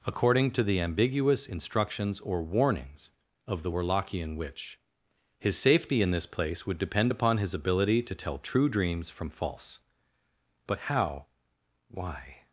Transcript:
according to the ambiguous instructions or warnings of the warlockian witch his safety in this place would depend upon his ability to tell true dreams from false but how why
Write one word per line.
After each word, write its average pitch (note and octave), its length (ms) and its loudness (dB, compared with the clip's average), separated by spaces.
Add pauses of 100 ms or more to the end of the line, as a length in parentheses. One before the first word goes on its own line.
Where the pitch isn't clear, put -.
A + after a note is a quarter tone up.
according B2 460 4
to A#2+ 120 2
the G2 180 2
ambiguous C3 640 2
instructions G2+ 720 -2
or F2+ 220 -2
warnings E2 680 -2 (360)
of F#2 140 -2
the E2+ 100 -2
warlockian F2 680 -2
witch - 420 -8 (600)
his G2 200 0
safety C#3 440 4
in F#2 80 4
this F2 160 0
place E2 400 -4
would F#2 120 -4
depend G#2 340 2
upon A2+ 280 2
his G2 160 0
ability F#2+ 500 2
to F#2 120 -8
tell C#2+ 220 -6
true C3+ 320 0
dreams F2 400 0
from D#2+ 200 -8
false - 500 -6 (840)
but - 140 -2
how E2+ 460 -2 (640)
why E2 480 -8 (160)